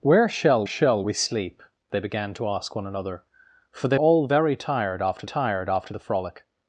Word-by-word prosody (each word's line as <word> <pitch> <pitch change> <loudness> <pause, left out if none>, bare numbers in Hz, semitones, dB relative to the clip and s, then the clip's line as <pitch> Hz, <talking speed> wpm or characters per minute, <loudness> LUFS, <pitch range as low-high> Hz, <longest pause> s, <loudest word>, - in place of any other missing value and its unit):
"Where 185 +12 +7
shall 110 - +3
shall 100 0 +2
we 105 +1 -2
sleep?" 105 -6 -2 0.3
they 100 - -1
began 105 0 -5
to - - -5
ask 100 -1 -4
one 105 -3 -6
another, 95 -1 -8 0.5
for 135 - -3
they 135 +1 +4
all 155 +1 +5
very 145 +1 +3
tired 105 - -3
after 95 -1 -3
tired 95 -2 -2
after 95 -1 -2
the - - -9
frolic. - - -5
105 Hz, 190 wpm, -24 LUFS, 95-140 Hz, 0.5 s, Where